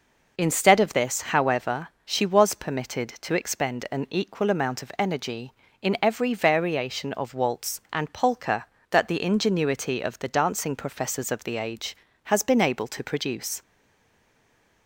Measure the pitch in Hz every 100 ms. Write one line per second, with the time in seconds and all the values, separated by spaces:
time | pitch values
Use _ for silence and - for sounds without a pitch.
0 | _ _ _ - 170 - 196 196 202 127
1 | 123 - - 151 135 123 - 123 170 _
2 | - - 202 196 208 - - 131 123 -
3 | 117 - - 156 - - 135 123 - 143
4 | - 180 - - 208 180 131 127 135 -
5 | 196 147 127 113 127 _ _ _ 190 190
6 | 220 226 247 226 160 156 175 151 127 -
7 | 139 - 127 127 123 120 - - _ 156
8 | 151 - 247 233 - 110 - _ _ -
9 | - 131 170 208 214 180 147 139 - 127
10 | 110 - 127 147 165 - 156 139 139 -
11 | 131 - 123 120 - 117 113 113 - -
12 | _ _ - 208 - 247 165 123 110 -
13 | - 147 147 113 - - _ _ _ _
14 | _ _ _ _ _ _ _ _